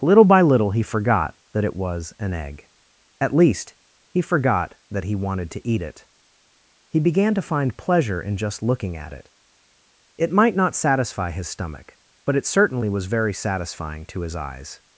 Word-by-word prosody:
Little 200 +8 +10
by 190 -1 +8
little 125 - +5
he 115 +3 +1
forgot 110 -1 0 0.2
that 105 - 0
it 105 - -2
was 85 -3 -6
an 100 -4 -4
egg. 75 -3 -10 0.5
At - - 0
least, 155 - +4 0.4
he 180 - 0
forgot 135 -9 0
that 100 -2 -5
he 100 +4 -4
wanted 95 -4 -4
to - - -11
eat 115 -1 0
it. - - -11 0.8
He 160 - +1
began 195 +6 +3
to 195 - 0
find 145 - -2
pleasure 150 - 0
in 100 0 -5
just 105 +1 -5
looking 110 -7 -2
at 75 0 -12
it. - - -17 0.9
It 165 0 0
might 210 +3 +5
not 185 -1 +2
satisfy 130 - 0
his 85 +1 -7
stomach, 80 -4 -10 0.3
but 140 0 +1
it 140 - -1
certainly 130 - +2
was 100 -2 -3
very 110 -1 0
satisfying 85 -4 -6
to 90 - -8
his 85 0 -7
eyes. 70 -5 -10
105 Hz, 180 wpm, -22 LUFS, 90-150 Hz, 0.9 s, Little